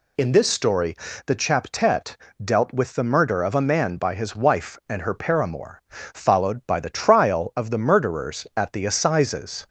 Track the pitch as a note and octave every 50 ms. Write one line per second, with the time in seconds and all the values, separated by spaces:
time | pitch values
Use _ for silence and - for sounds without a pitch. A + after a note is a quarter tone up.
0 | _ _ _ - C3 A#2+ C3 G3+ A#3+ - - - - A2+ G2 F2+ F2 E2 E2 -
1 | - - - - - - C3 - - - D3+ B2+ - - - - A3 G#3 A2+ -
2 | - - - _ - - _ _ G#2 G2+ A2 G#2 B2 - - B2+ B2+ - - -
3 | B2 A#2 B2+ D#3+ E3 A#2+ G#2 F2+ F2 G2 A2 C#3 C#3 C3+ D3 C3+ B2 F#2+ F2 F2
4 | F2+ F#2 F2+ F#2+ A2+ G#2 - G#2+ A#2 D3+ B2+ F#2+ - - - - _ - A2 F#2+
5 | E2+ A2 G2 _ - - E3 D#3+ B2 F2+ D#2+ C#2 - - - - _ _ - -
6 | - - _ - - A#2+ G2+ F#2 F#2 F#2+ A2+ B2 _ - F2+ E2+ D#2+ E2+ - -
7 | - - A3 A3+ D#3+ G#2+ F#2 E2 E2+ - _ B2 A2+ A2 A#2 A2 A2 C3+ F#3 G#3
8 | C#3+ F#2+ E2 D#2 C2+ C#2 - - - - _ A2 G2+ - - G#2 F#2+ G#2 - -
9 | - D#3+ D#3+ D#3+ C#3+ - - D2 - - - - - _